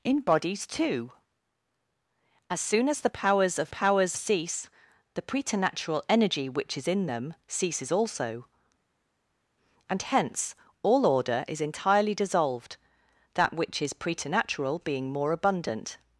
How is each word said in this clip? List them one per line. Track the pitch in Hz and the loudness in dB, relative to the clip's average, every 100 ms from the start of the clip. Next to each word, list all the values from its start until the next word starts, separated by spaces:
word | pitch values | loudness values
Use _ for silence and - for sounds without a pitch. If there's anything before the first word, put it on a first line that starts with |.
In | 233 285 | 2 0
bodies | 254 156 165 202 | 4 4 2 -6
too | - - 320 139 120 - _ _ _ _ _ _ _ _ _ _ _ _ _ | -8 -4 -2 -2 -6 -14 _ _ _ _ _ _ _ _ _ _ _ _ _
as | - | -4
soon | - 214 262 | 2 2 2
as | 294 | 2
the | 240 | 0
powers | - 196 202 185 - | 2 4 4 4 2
of | 160 | -4
powers | - 196 196 185 | 0 4 4 2
cease, | - - 196 165 - - _ _ _ _ | 0 0 0 0 -8 -10 _ _ _ _
the | - | -10
preternatural | - 269 - 208 185 - - 156 - | -4 -4 -2 0 0 -2 -4 -4 2
energy | 226 208 151 135 | 4 4 0 -4
which | 127 - 147 | -4 -4 -6
is | 170 | -2
in | 196 175 | -2 -2
them | 117 127 - _ | -4 -6 -12 _
ceases | - 185 - 131 | -4 -4 -4 -2
also; | 175 226 - 120 113 - _ _ _ _ _ _ _ _ _ _ _ _ _ - | -2 -2 -4 -6 -6 -14 _ _ _ _ _ _ _ _ _ _ _ _ _ -6
and | 190 | -6
hence, | - 262 214 - - - _ _ | 0 0 0 -4 -8 -12 _ _
all | 190 262 208 | 2 4 6
order | 131 123 120 - | 4 2 -2 -2
is | 151 | -4
entirely | 151 - 190 202 208 | -4 -2 4 4 4
dissolved, | 202 196 180 147 123 - - _ _ _ _ _ | -2 0 2 0 -2 -10 -20 _ _ _ _ _
that | - 175 | 0 0
which | 147 - - | 0 -4 -2
is | 143 | -6
preternatural | - 175 165 143 165 - - 135 165 | -4 -6 -4 -2 -2 -2 -4 -2 -2
being | - 135 131 | -4 -4 -4
more | 139 143 | -2 -2
abundant. | 165 202 185 139 110 - - _ | 0 0 0 -4 -8 -10 -16 _